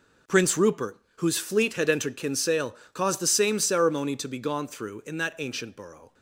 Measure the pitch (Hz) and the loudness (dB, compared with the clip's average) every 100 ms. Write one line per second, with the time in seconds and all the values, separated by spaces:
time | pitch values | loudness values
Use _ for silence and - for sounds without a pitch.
0 | _ _ - 190 185 - 208 208 110 - | _ _ 2 4 4 4 4 2 -8 -10
1 | _ - 165 - - 202 226 - 156 151 | _ -2 -2 -2 0 2 2 2 2 2
2 | 147 123 147 139 - 160 131 - - - | -2 -4 -4 -2 0 0 -2 -10 -18 -2
3 | 190 180 175 - 208 214 - 180 170 147 | -2 0 0 2 2 2 2 4 4 2
4 | 143 135 139 127 147 147 147 - 107 104 | -2 -4 -6 -6 -4 -4 -6 -8 -8 -8
5 | - 160 165 160 135 - 113 101 90 80 | -10 -4 -6 -4 -8 -6 -10 -12 -18 -18
6 | 82 _ | -20 _